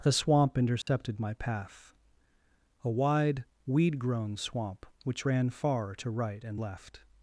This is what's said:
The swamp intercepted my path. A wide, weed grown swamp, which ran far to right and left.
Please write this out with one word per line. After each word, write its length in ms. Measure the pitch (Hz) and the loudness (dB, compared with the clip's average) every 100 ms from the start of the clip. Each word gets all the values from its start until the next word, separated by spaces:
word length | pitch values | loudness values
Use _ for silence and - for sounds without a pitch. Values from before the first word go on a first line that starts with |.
The 80 | 147 | 4
swamp 460 | - - 147 139 - | 2 6 6 6 4
intercepted 600 | 123 120 - 131 - 104 | 2 2 0 -2 -2 -4
my 160 | 107 | -6
path. 580 | 110 - 107 95 - - _ _ _ _ _ _ _ _ _ | -4 -4 -6 -8 -18 -20 _ _ _ _ _ _ _ _ _
A 60 | 120 | -4
wide, 560 | 113 139 147 147 139 - _ - | 0 2 2 2 0 -8 _ 0
weed 320 | 139 170 143 | 2 2 2
grown 360 | 123 117 107 | -2 -2 -4
swamp, 520 | 104 - 120 107 95 - _ | -6 -6 -6 -6 -10 -18 _
which 240 | 131 123 | -6 -2
ran 240 | 139 131 127 | 0 2 0
far 460 | - 151 127 101 | 0 -2 0 -4
to 160 | 95 123 | -6 -6
right 340 | 113 113 104 | -4 -4 -6
and 160 | 117 104 | -8 -6
left. 460 | 107 92 - - - - | -6 -8 -16 -20 -20 -20